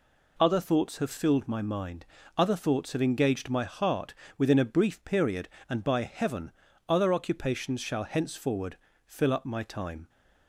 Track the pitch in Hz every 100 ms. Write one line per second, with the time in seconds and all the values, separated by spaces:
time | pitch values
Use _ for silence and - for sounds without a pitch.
0 | _ _ _ - 165 185 - 156 170 -
1 | 143 - 160 143 120 110 107 101 92 85
2 | - - - - 185 190 160 135 - 127
3 | 131 123 139 131 - 127 117 - 196 110
4 | - - - - 135 135 120 165 208 -
5 | - 202 139 92 - - - 120 104 123
6 | 110 - 226 107 82 _ _ _ - 170
7 | 196 180 - 165 135 123 - 127 - 117
8 | 101 160 170 - 139 101 92 - _ _
9 | _ - 143 131 - 113 107 - 90 82
10 | 80 _ _ _